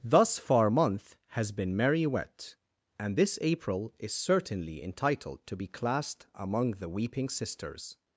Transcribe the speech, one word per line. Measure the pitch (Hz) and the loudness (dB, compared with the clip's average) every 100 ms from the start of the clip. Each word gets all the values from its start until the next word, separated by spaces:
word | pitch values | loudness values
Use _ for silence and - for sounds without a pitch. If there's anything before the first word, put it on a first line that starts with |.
Thus | 117 156 226 - | 6 6 6 0
far | - 127 110 | 4 6 6
month | 127 147 98 - - _ | 6 2 0 -8 -20 _
has | - 107 | -4 -4
been | 104 92 95 | -2 -2 2
merry | 127 160 156 | 2 2 2
wet, | 120 - _ - _ _ _ _ - | 0 -4 _ -20 _ _ _ _ -6
and | 104 101 | -2 2
this | 202 - | 2 2
April | 160 165 - 92 110 _ | 0 0 0 -2 -4 _
is | 107 | -8
certainly | - - 185 185 98 82 78 | -6 2 2 2 -4 -4 -8
entitled | 82 - 139 147 - 67 - | -10 -2 0 0 -6 -12 -10
to | 95 | -8
be | 98 | -8
classed | - 120 135 143 - - - | -4 -2 -2 -4 -12 -18 -10
among | 95 110 127 | -2 0 0
the | 101 87 | -2 -6
Weeping | 92 117 139 131 | -4 -4 -4 -4
Sisters. | - 110 - 76 73 - - _ | -6 -8 -8 -10 -10 -16 -20 _